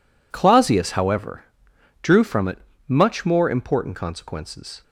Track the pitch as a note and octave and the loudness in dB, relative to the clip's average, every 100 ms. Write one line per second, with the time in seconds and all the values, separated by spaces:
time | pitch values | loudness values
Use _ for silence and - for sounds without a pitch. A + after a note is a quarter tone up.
0 | _ _ _ - F#3 B3 - G2+ E2+ - | _ _ _ 0 4 4 4 0 0 -2
1 | F#2+ G2+ G2+ G1+ _ _ _ _ _ _ | 0 -2 -6 -16 _ _ _ _ _ _
2 | - G3 A3+ G#2+ F#2+ - _ _ - C3+ | 2 4 4 -2 -4 -8 _ _ -4 0
3 | G#3+ - E3+ E3+ E3+ B2 - C3 - F2+ | 2 0 -2 0 0 -2 -2 -4 -4 -8
4 | E2+ E2+ - D#2+ - - - - _ | -10 -10 -12 -12 -12 -16 -18 -20 _